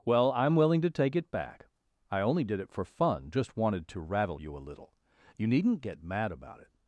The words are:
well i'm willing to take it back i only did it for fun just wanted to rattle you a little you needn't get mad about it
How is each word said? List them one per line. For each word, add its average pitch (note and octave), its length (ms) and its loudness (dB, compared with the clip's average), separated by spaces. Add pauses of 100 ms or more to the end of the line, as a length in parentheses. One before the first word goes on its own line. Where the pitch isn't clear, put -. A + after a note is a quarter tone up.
well A#2+ 260 4
i'm C3 240 2
willing D#3+ 260 4
to F3 80 0
take C#3 260 0
it E3+ 160 -2
back - 360 -8 (420)
i G2 120 0
only C#3 220 2
did G2+ 160 -2
it G2 120 -8
for G2 120 -6
fun E2+ 460 -2
just C3 260 -4
wanted G#2 340 0
to F#2+ 100 -10
rattle F2 420 -2
you D2+ 180 -10
a - 20 -12
little - 360 -16 (420)
you G#2+ 100 -2
needn't F3+ 340 2
get F2+ 220 -10
mad F#2+ 300 -4
about B1+ 280 -16
it - 80 -20 (200)